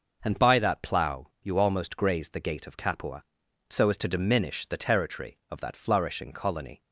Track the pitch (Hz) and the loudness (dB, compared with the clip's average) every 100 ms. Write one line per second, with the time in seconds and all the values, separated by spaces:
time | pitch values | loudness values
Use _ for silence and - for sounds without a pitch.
0 | _ _ 110 98 123 127 104 - - 92 | _ _ -4 4 6 6 4 0 0 2
1 | 78 67 65 _ 98 92 101 95 85 - | 2 -2 -12 _ -2 2 4 2 -4 0
2 | 98 87 76 85 85 76 - - 98 - | 2 2 -2 -4 -4 -6 -10 -6 -4 -4
3 | 76 69 _ _ _ _ _ - 107 101 | -8 -10 _ _ _ _ _ 2 2 2
4 | 92 90 95 120 82 - - 85 - 107 | -2 0 2 2 0 -6 -6 -4 0 0
5 | 82 - 62 _ _ 76 62 - - 101 | 0 -8 -12 _ _ -10 -10 -8 0 0
6 | 82 - 64 76 101 82 69 - _ | 0 -6 -10 -4 -4 -4 -10 -16 _